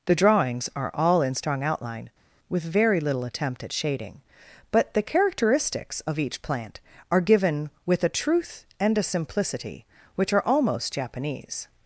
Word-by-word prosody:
The 175 Hz, -, +5 dB
drawings 170 Hz, -, +4 dB
are 135 Hz, -2 st, -4 dB
all 170 Hz, +3 st, +4 dB
in 130 Hz, -2 st, -1 dB
strong 140 Hz, 0 st, -2 dB
outline, 120 Hz, -7 st, -4 dB, 0.4 s
with 180 Hz, -2 st, -1 dB
very 200 Hz, +3 st, +3 dB
little 140 Hz, -5 st, -2 dB
attempt 125 Hz, +1 st, -5 dB
at -, -, -9 dB
shading, 145 Hz, -4 st, -4 dB, 0.5 s
but -, -, +2 dB
the 215 Hz, -, +3 dB
characteristics 300 Hz, -, +1 dB
of 155 Hz, 0 st, -5 dB
each 140 Hz, -5 st, -3 dB
plant 120 Hz, -8 st, -6 dB, 0.3 s
are 180 Hz, +2 st, +5 dB
given 175 Hz, -7 st, +3 dB, 0.2 s
with 180 Hz, 0 st, +2 dB
a -, -, +5 dB
truth 335 Hz, -, -1 dB, 0.2 s
and 215 Hz, +2 st, +3 dB
a 210 Hz, -, +3 dB
simplicity 175 Hz, -, -3 dB, 0.3 s
which 190 Hz, +2 st, 0 dB
are 200 Hz, -, +5 dB
almost 260 Hz, -1 st, +1 dB
Japanese. 130 Hz, -, -6 dB
165 Hz, 155 wpm, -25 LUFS, 135-205 Hz, 0.5 s, The